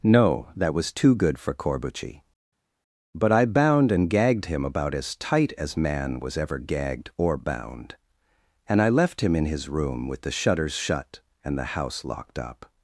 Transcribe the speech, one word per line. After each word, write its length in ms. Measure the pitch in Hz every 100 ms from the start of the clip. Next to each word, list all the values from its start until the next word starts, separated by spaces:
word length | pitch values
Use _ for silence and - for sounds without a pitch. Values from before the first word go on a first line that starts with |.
"No; 440 | 113 117 104 62 -
that 180 | - 85
was 180 | 78 -
too 220 | - 139
good 240 | 117 85 69
for 160 | -
Corbucci. 680 | 71 76 69 67 - 55 69 _ _ _ _ _ _ _ _ _
But 180 | 80 107
I 120 | 110
bound 480 | 120 110 151 147 131
and 160 | 90 87
gagged 380 | 104 120 117 87
him 180 | 76
about 300 | 69 69 71
as 200 | 71 - -
tight 360 | - 156 151 -
as 180 | 76 -
man 440 | 78 71 67 64
was 180 | 64 78
ever 200 | 76 69
gagged 520 | 71 73 69 62 - -
or 180 | 85
bound, 640 | 69 76 62 57 62 52 - _ _ _ _ _ _ -
and 120 | 104
I 100 | 110
left 320 | 127 175 -
him 120 | 95
in 120 | 82 76
his 220 | 76 67
room 400 | 76 71 62 65
with 140 | 67
the 100 | -
shutters 420 | - 117 82 78
shut 460 | - - 76 - - _ _
and 140 | 69 67
the 160 | 64
house 300 | - 67 -
locked 340 | 67 55 - -
up. 340 | 60 62 - _